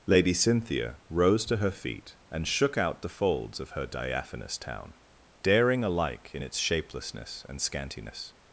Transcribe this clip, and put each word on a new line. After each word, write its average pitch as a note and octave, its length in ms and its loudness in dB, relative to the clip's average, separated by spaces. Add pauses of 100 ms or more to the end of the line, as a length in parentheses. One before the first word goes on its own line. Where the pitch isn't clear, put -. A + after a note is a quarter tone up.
Lady F2+ 260 8
Cynthia D#2+ 640 2 (120)
rose F2+ 360 4
to A#2 120 0
her G2 140 0
feet - 440 -10 (160)
and D#2+ 160 -4
shook - 300 2
out E2+ 240 0
the F2+ 80 -8
folds C2 500 -2
of C2+ 120 -8
her C#2 140 -4
diaphanous B1+ 720 -6
town, - 360 -10 (500)
daring A#2+ 400 4
alike E2+ 500 -2
in C#2 100 -6
its C2 160 -8
shapelessness - 920 -6
and C#2 100 -12
scantiness. C#2 720 -8 (200)